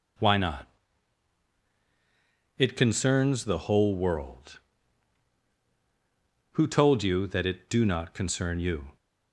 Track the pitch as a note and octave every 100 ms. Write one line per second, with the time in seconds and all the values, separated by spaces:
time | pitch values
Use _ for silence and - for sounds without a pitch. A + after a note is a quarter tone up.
0 | _ _ G#2+ G2+ F2+ C#2+ - _ _ _
1 | _ _ _ _ _ _ _ _ _ _
2 | _ _ _ _ _ - B2+ - B2 G#2
3 | C3 C3+ C3+ C3 A2 F2 - G#2 G#2 F#2
4 | F2+ D#2 C2+ - - - _ _ _ _
5 | _ _ _ _ _ _ _ _ _ _
6 | _ _ _ _ _ - D#3 - D3 B2+
7 | G2 F2+ G2 F#2 F2+ F2+ _ A#2 A2 E2+
8 | E2 - F2+ - F2 E2+ F2 D#2 C2+ _
9 | _ _ _